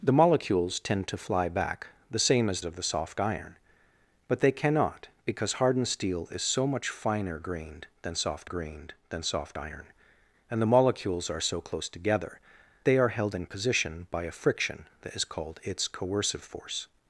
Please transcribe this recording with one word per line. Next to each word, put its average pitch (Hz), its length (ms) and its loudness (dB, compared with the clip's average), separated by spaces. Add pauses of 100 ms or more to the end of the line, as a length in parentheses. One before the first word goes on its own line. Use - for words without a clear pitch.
The 139 200 6
molecules 101 560 4
tend 98 300 0
to - 180 -8
fly 90 200 2
back 85 420 -2 (200)
the 117 80 -4
same 120 320 4
as 92 140 -2
of 85 140 -6
the 90 60 -6
soft - 360 -4
iron, 92 380 -4 (720)
but 123 120 0
they 139 100 6
cannot 147 580 0 (160)
because 104 280 -2
hardened 127 360 2
steel 90 420 -4
is - 120 -6
so 131 240 0
much 135 240 -2
finer 101 480 -2
grained 80 480 -8 (160)
than 85 120 -6
soft - 360 -4
grained 78 500 -8 (160)
than 82 120 -4
soft - 360 -4
iron, 73 300 -10 (640)
and 113 120 0
the 110 100 4
molecules 113 580 4
are 80 120 -4
so 90 180 -2
close - 300 -6
together 92 500 -2 (460)
they 131 100 6
are 127 140 4
held 104 240 -2
in 90 100 -4
position 90 680 -2
by 85 140 -4
a 85 80 -6
friction - 540 -2 (160)
that - 120 -12
is - 120 -2
called 80 360 -8
its - 260 -4
coercive 98 560 -2
force. - 440 -10 (220)